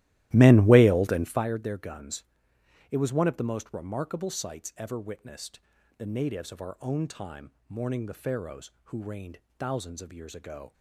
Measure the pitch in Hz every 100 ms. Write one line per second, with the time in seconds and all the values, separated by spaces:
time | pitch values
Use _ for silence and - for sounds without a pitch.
0 | _ _ _ 110 127 113 101 120 110 87
1 | 98 90 85 - 113 113 110 101 90 78
2 | 71 - _ _ _ _ _ _ _ 139
3 | 135 139 - - 117 113 - 90 90 113
4 | 156 170 190 - 92 80 - - 113 123
5 | 104 101 - 71 - - _ _ _ _
6 | 104 110 147 98 82 92 92 - 127 143
7 | 156 - 92 73 73 _ _ 104 123 127
8 | 110 - 135 127 82 69 - _ _ 120
9 | 104 104 92 82 _ _ 131 135 87 85
10 | 90 85 80 85 85 73 65 _